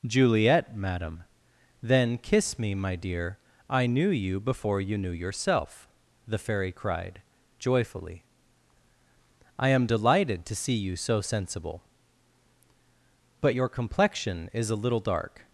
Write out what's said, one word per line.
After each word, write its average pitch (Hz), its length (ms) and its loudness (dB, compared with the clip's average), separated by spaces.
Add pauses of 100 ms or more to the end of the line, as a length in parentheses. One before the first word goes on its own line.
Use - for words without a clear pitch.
"Juliet, 117 720 4
madam." 87 500 -6 (540)
"Then, 123 380 2
kiss - 400 0
me, 107 160 -2
my 95 220 -2
dear; 87 420 -4 (320)
I 127 160 2
knew 131 240 2
you 98 300 0
before 107 420 -2
you 98 160 -2
knew 95 140 -4
yourself," 87 760 -4 (400)
the 110 120 -2
fairy 98 320 -4
cried, 90 500 -6 (380)
joyfully. 87 640 -2 (1400)
"I 131 100 2
am 131 160 6
delighted 117 640 2
to 107 80 -6
see - 180 -2
you 98 220 -2
so 107 260 0
sensible. 87 600 -6 (1600)
But 139 120 4
your 127 160 0
complexion 107 840 0
is 113 160 -2
a 113 60 0
little 113 260 0
dark. - 520 -4